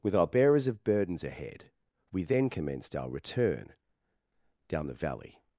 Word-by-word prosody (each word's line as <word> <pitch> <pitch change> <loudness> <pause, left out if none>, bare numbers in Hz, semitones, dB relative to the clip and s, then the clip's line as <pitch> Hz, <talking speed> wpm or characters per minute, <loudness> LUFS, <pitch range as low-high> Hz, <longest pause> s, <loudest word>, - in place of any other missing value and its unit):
With 105 - +1
our 85 - +6
bearers 135 +7 +6
of 110 -5 -2
burdens 100 -6 +1
ahead, - - -11 0.4
we 95 -1 -3
then 130 +3 +3
commenced 70 - -5
our 65 - -5
return. 70 +2 -1 0.9
down 80 -3 -3
the 70 - -8
valley. - - -7
95 Hz, 150 wpm, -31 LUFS, -, 0.9 s, our